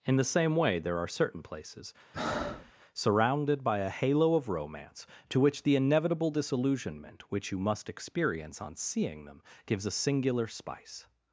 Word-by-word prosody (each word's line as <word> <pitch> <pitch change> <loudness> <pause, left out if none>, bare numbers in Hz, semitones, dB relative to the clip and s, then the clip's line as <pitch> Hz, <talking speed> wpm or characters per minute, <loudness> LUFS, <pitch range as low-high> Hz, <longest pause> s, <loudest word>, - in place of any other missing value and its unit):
In 130 0 +3
the 135 - +5
same 160 +4 +2
way 160 - +3
there 85 +1 -3
are 85 0 -2
certain - - -2
places, - - -13 1.0
surrounded 135 +6 +2
by 105 - +2
a 95 -1 -2
halo 150 +10 +3
of 155 -7 +1
romance, 75 -5 -8 0.2
to 130 - +2
which 145 0 +4
the 145 -1 +4
inevitable 160 +4 +3
disillusionment 135 - -2
which 100 0 -4
you 95 - -4
must 105 +2 -2
experience 80 -1 -4
on - - -11
seeing 75 -1 -3
them 70 0 -20 0.2
gives 105 -2 -2
a 105 - -2
singular 130 -1 +1
spice. - - -12
130 Hz, 160 wpm, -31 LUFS, 95-145 Hz, 1.0 s, the